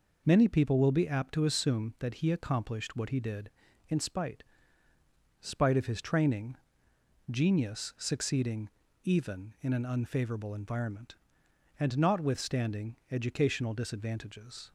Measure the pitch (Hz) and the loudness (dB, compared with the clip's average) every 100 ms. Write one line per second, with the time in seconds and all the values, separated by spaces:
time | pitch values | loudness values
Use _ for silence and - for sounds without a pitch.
0 | _ _ 151 185 233 160 139 131 139 139 | _ _ 6 8 8 6 4 6 6 4
1 | 175 139 135 156 151 - 151 117 113 - | 2 -2 -2 0 0 2 2 0 -2 -6
2 | 123 113 160 170 - 127 104 110 - 123 | -8 -2 -2 -2 -2 -4 -2 -8 -6 -6
3 | 110 131 113 104 107 _ _ _ _ 156 | -4 -2 -4 -8 -12 _ _ _ _ -2
4 | - - 147 - - _ _ _ _ _ | -2 -4 -6 -8 -20 _ _ _ _ _
5 | _ _ _ _ - - 139 131 127 110 | _ _ _ _ -16 0 2 2 0 -6
6 | - 160 151 107 113 131 _ _ _ _ | -2 2 2 2 -6 -14 _ _ _ _
7 | _ _ - 120 175 185 110 117 - - | _ _ -6 2 4 4 0 -4 -10 -8
8 | - 151 - 139 123 110 107 _ _ _ | -6 -4 0 0 0 -4 -8 _ _ _
9 | - 180 123 92 101 - 131 127 123 123 | 0 0 0 -8 -10 -6 -2 -2 0 -2
10 | 117 135 120 113 107 104 101 117 117 101 | -2 -2 -2 -4 -6 -8 -4 -4 -2 -6
11 | 120 - _ _ _ _ _ - 143 127 | -14 -20 _ _ _ _ _ -4 -2 4
12 | 165 202 143 123 - 131 113 104 110 117 | 2 4 0 -2 -2 -2 -2 -4 -8 -10
13 | _ 127 120 - 139 - 117 113 120 107 | _ -4 -2 2 2 2 -2 -2 -6 -4
14 | 113 113 104 107 113 - - | -4 -6 -8 -14 -16 -16 -16